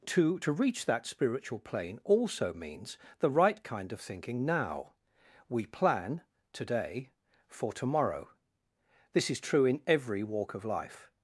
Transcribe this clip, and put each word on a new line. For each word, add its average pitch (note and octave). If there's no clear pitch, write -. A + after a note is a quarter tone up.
To E3+
to D3+
reach A#3
that A#2
spiritual B2
plane G2
also G3+
means D#2+
the D#3
right F3+
kind G2
of G#2+
thinking A#2+
now. G2+
We A#2
plan, C3+
today, A2+
for -
tomorrow. B2
This -
is C3
true C#3
in B2+
every B2
walk G#2+
of G2+
life. F2